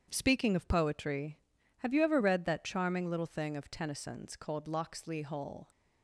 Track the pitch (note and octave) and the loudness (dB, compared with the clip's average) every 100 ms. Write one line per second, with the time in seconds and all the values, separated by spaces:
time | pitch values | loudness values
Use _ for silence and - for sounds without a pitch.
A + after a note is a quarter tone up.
0 | _ - C4 C4 A#3 F3+ - F3+ D#3 D3+ | _ 0 2 4 4 0 2 2 2 0
1 | D3+ C#3 D3+ D3 _ _ _ _ B3 C#4 | -4 -4 -4 -10 _ _ _ _ 0 4
2 | D#4+ D4+ G3+ F#3 E3+ D#3 - F#3+ F3+ F3+ | 6 6 6 4 2 -2 -2 0 0 0
3 | F3 E3+ E3 - D3+ D3 - - D#3 D3 | 0 -2 -2 -4 -4 -4 -8 -6 -6 -4
4 | - A#2+ - - - D3+ D3+ D#3 E3 - | -8 -10 -12 -12 -6 -6 -2 -4 -4 -8
5 | - D#3+ C#3+ D3+ C#3 - - _ _ _ | -6 -6 -4 -6 -6 -10 -16 _ _ _